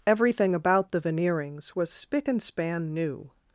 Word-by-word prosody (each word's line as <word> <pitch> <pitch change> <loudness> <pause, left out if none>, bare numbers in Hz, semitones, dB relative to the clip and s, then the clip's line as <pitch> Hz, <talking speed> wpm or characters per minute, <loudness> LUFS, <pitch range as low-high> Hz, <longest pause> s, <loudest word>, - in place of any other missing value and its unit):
Everything 215 -4 +4
about 185 +3 +3
the 175 - +1
Veneerings 160 -3 -2
was 175 -2 -1
spick 285 +10 -3
and 240 -6 +1
span 170 -4 -3
new. 150 -4 -4
175 Hz, 150 wpm, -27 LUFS, 160-195 Hz, -, Everything